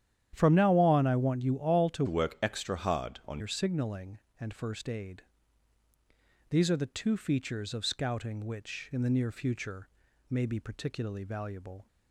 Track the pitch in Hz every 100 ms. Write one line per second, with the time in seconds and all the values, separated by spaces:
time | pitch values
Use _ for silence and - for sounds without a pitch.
0 | _ _ _ - 160 170 202 175 175 151
1 | 135 127 131 127 127 131 151 170 170 -
2 | 127 82 80 - 107 - - 90 98 78
3 | 62 - - 73 107 - 190 170 117 98
4 | 92 101 _ _ 110 - 117 107 - 113
5 | 98 92 _ _ _ _ _ _ _ _
6 | _ _ _ _ _ 151 175 165 - -
7 | 220 214 - 135 - 113 101 117 - -
8 | 135 117 117 107 110 110 - - - 127
9 | 123 127 120 - 131 117 - 95 - _
10 | _ _ _ 127 123 113 - 104 143 -
11 | 110 98 98 107 104 95 95 95 - _
12 | _